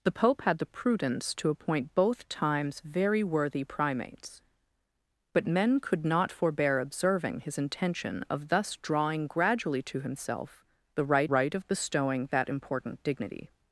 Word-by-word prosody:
The 190 - +4
pope 230 +9 +3
had 175 -4 +3
the 155 - -3
prudence 190 - -1
to 160 - 0
appoint 150 -2 -2
both 215 +7 +3
times 145 -2 -1
very 195 +7 +1
worthy 145 -6 0
primates; 140 -4 -4 0.9
but - - +3
men 215 +10 +4
could 185 - -1
not 165 +3 +3
forbear 150 -5 +2
observing 180 +8 0
his 150 -3 -7
intention 170 +5 -3
of 145 +1 -4
thus 180 +6 +1
drawing 155 0 0
gradually 170 - +2
to 135 - -6
himself 135 +1 -7 0.3
the 150 - +1
right 140 +1 +4
right 135 +1 +3
of 195 -1 -4
bestowing 135 -9 0
that 130 -2 +1
important 135 -3 -5
dignity. 145 -3 -5
150 Hz, 150 wpm, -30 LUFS, 140-185 Hz, 0.9 s, The